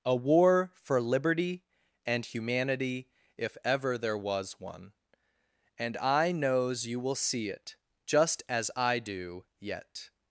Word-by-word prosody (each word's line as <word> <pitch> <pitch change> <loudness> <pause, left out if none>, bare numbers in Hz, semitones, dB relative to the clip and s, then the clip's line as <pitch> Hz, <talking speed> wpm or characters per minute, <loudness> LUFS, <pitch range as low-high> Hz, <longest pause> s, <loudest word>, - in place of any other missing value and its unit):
A 125 - +3
war 180 +8 +6
for 135 -8 0
liberty, 165 +9 0 0.4
and 120 -1 0
humanity, 125 +2 -2 0.3
if - - -5
ever 130 -1 +1
there 115 -2 -2
was 100 -1 -4
one. 95 +3 -14 0.8
And 115 0 -4
I 150 +6 +3
knows 130 -6 0
you 120 +1 -5
will 135 +2 -2
see 115 -5 0
it - - -10 0.3
just 155 +2 +3
as 115 -3 0
I 125 -1 +2
do, 90 -5 -9
yet." - - -10
125 Hz, 135 wpm, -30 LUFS, 115-140 Hz, 0.8 s, war